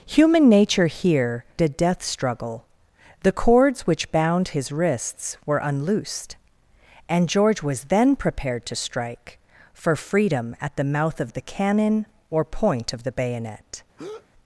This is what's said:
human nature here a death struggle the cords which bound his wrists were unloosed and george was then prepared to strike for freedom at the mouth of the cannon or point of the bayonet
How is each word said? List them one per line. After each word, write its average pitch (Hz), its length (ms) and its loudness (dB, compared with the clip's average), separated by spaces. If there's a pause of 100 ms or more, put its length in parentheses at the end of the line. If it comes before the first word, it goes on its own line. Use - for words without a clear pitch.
human 320 440 6
nature 202 380 4
here 127 580 0 (160)
a 165 80 4
death 170 360 -2
struggle 117 640 -6 (560)
the 190 100 4
cords 247 540 4
which - 260 -2
bound 170 360 0
his 139 220 -6
wrists 147 760 -4
were 147 120 0
unloosed 147 800 -4 (720)
and 170 200 2
george 208 340 2
was 143 220 -4
then 254 300 4
prepared 127 520 -4
to 120 80 -8
strike - 640 -10 (320)
for 160 240 -2
freedom 147 640 -2
at - 160 -8
the 143 80 -2
mouth 147 360 -2
of 123 120 -4
the - 80 -8
cannon 214 680 0 (240)
or 160 140 0
point 135 480 -2
of 117 100 -12
the 127 100 -4
bayonet 117 680 -8 (640)